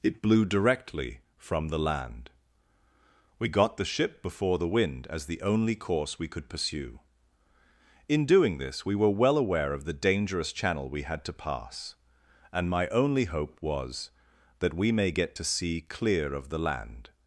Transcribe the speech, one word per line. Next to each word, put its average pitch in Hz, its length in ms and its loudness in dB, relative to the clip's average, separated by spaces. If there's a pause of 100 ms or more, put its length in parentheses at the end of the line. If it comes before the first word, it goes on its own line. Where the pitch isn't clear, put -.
It - 200 -2
blew 110 220 6
directly 98 720 0 (180)
from 78 320 -4
the 80 80 -2
land. 65 540 -4 (1040)
We 117 100 -2
got 101 300 4
the 95 80 0
ship - 380 -2
before 92 340 0
the 85 100 0
wind, 85 440 0
as 78 140 -6
the 82 180 -6
only 110 320 0
course 80 420 -4
we 82 100 -6
could - 220 -10
pursue. 69 500 -8 (1080)
In 151 160 4
doing 139 320 6
this 65 260 -6
we 98 120 0
were 104 160 6
well 123 260 4
aware 85 360 2
of 71 120 -6
the 78 160 -6
dangerous 95 500 0
channel 73 380 -4
we 71 140 -6
had 78 220 -8
to - 80 -8
pass, - 600 -10 (580)
and 87 160 -2
my 90 200 0
only 135 380 2
hope 78 360 -4
was, 69 480 -6 (500)
that 85 140 2
we 101 180 2
may 101 200 2
get 85 260 -2
to - 100 -10
sea 85 440 -2
clear 85 440 0
of 67 160 -8
the 78 100 -4
land. 60 520 -6 (160)